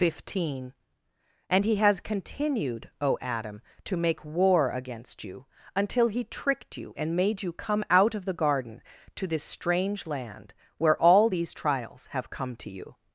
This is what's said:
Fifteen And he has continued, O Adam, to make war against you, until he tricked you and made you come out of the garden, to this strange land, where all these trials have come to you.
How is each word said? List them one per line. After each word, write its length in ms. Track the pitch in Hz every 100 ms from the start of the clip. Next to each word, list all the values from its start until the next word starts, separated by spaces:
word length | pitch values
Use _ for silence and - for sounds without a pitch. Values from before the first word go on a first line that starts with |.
Fifteen 720 | 170 - - 196 165 131 127 _ _ _ _ _ _ _ _
And 160 | 190
he 120 | 202
has 240 | 202 208 196
continued, 880 | - 208 - - 302 262 139 117 - _
O 160 | 143 127
Adam, 420 | 127 117 110 104 _ -
to 140 | - 170
make 260 | 170 165
war 480 | 151 160 190 180 131
against 540 | 123 127 113 117 - 98
you, 200 | 98 - _ - -
until 320 | 202 247 240
he 160 | 208
tricked 540 | 233 - - 269 - -
you 180 | - -
and 200 | 156 170
made 260 | 196 208
you 100 | 185
come 320 | - - 214 208
out 240 | 180 214
of 100 | 208
the 160 | 185 175
garden, 420 | 151 139 123 101 - - - -
to 100 | 180
this 160 | 160
strange 640 | - - 170 175 190 202 165
land, 480 | 143 120 101 - - _ _
where 180 | 160 151
all 340 | 170 190 220
these 260 | 180 165
trials 540 | - 151 135 117 123 -
have 220 | 139 -
come 260 | - 131 120
to 140 | 107
you. 260 | 95 - - _